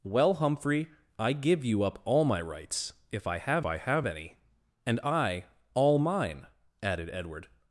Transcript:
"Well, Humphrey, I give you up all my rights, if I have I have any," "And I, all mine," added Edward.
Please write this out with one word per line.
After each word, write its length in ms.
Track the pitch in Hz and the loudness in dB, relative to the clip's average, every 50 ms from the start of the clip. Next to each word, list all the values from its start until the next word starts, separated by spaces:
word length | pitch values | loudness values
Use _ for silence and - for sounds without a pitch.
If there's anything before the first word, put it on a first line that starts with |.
| _ | _
"Well, 320 | 98 98 123 147 185 196 | 0 2 4 4 4 4
Humphrey, 540 | 151 156 147 147 143 - 143 147 151 160 - - _ _ _ _ - | 2 2 0 0 0 0 0 0 0 -2 -6 -12 _ _ _ _ -2
I 140 | 110 120 151 | -2 0 0
give 300 | 147 135 156 180 160 131 | 0 2 2 2 2 2
you 200 | 117 107 101 101 | 0 2 2 2
up 180 | 98 - - - | 0 0 -4 -2
all 200 | 107 123 151 160 | 2 2 4 4
my 160 | 139 107 85 | 2 2 0
rights, 520 | 85 82 76 78 78 - - - - - - _ _ _ | -2 -6 -10 -10 -10 -8 -6 -6 -6 -8 -12 _ _ _
if 160 | - 104 - | -8 -6 -4
I 100 | 92 87 | -4 -4
have 280 | 85 - 139 147 170 147 | -4 -2 -2 -2 0 0
I 100 | 80 82 | -2 -4
have 300 | 80 - 123 135 160 139 | -4 -2 -2 -2 0 0
any," 320 | 110 82 78 80 85 - _ _ _ _ _ _ _ _ _ _ | -2 -6 -6 -12 -16 -18 _ _ _ _ _ _ _ _ _ _
"And 140 | - 117 113 - | -2 -2 0 0
I, 420 | 139 156 165 135 101 90 90 - - _ _ _ _ _ | -2 0 0 0 0 -2 -4 -8 -12 _ _ _ _ _
all 240 | 127 135 147 147 | 4 4 6 6
mine," 500 | 143 147 165 196 196 139 85 76 69 - - _ _ _ _ _ _ | 4 2 2 0 0 -2 -4 -4 -10 -14 -20 _ _ _ _ _ _
added 280 | - 101 92 85 82 85 | -4 -4 -2 -2 -4 -6
Edward. 380 | - 92 87 82 78 78 - - _ _ _ _ | -6 -8 -8 -8 -10 -12 -14 -16 _ _ _ _